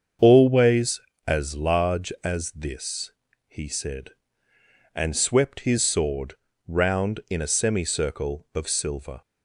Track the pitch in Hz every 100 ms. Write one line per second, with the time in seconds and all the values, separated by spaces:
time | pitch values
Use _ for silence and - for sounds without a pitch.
0 | _ _ 117 131 131 127 120 120 120 -
1 | _ _ - 78 71 76 78 87 87 90
2 | 90 - 90 87 82 78 76 65 - -
3 | - _ _ _ _ - 73 - 76 67
4 | 65 _ _ _ _ _ _ _ _ -
5 | 80 76 - 123 139 - 127 120 - 92
6 | 73 69 67 - _ _ - 85 90 95
7 | 98 107 _ 87 76 - 113 107 80 -
8 | 76 - 73 73 _ - 80 - 78 71
9 | - 65 _ _